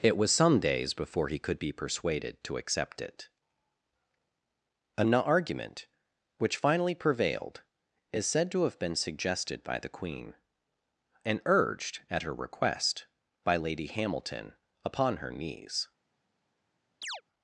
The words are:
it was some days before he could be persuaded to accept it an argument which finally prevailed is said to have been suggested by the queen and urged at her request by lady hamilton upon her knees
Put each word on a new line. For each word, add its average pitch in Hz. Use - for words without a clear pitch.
it 107
was 104
some 160
days 67
before 76
he 73
could 82
be 76
persuaded 73
to 67
accept -
it -
an 110
argument 123
which -
finally 175
prevailed 90
is 107
said 175
to 185
have 135
been 85
suggested 90
by 62
the -
queen 65
and 107
urged -
at 85
her 76
request -
by 87
lady 80
hamilton 69
upon 131
her 62
knees 67